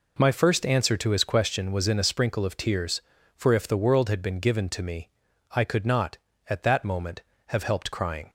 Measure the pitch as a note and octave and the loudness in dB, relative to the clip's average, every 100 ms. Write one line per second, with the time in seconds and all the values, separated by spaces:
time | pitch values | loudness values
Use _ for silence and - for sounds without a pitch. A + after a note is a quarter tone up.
0 | _ - C3+ - E3 F3 C3 C3 - G#2+ | _ 2 2 6 4 4 2 2 2 0
1 | A2+ G2+ - A2+ G2+ - F#2+ G2 F#2+ G#2 | 2 0 2 2 2 -4 -2 0 0 0
2 | G2 - A#2+ - F#2+ - A#2 F#2+ E2+ - | 0 0 -2 0 -4 -2 -2 -2 -2 -6
3 | _ _ _ _ C3 A2+ - G#2 A2 C3+ | _ _ _ _ 2 2 2 0 2 2
4 | A2+ G2+ F#2 F#2 A2 A2 F#2 - F2+ E2 | 2 -2 -4 0 0 0 -4 -6 -6 -8
5 | - _ _ _ _ - A2+ A2 G#2+ B2 | -12 _ _ _ _ -2 0 -2 0 0
6 | F2+ - _ _ - G2+ A#2 C3 G#2 F2+ | -2 -8 _ _ -8 -2 0 0 0 -4
7 | E2+ - _ _ - A2+ - G2+ - - | -6 -12 _ _ -6 -4 -2 -2 -4 -4
8 | F#2 D#2 - | -4 -4 -8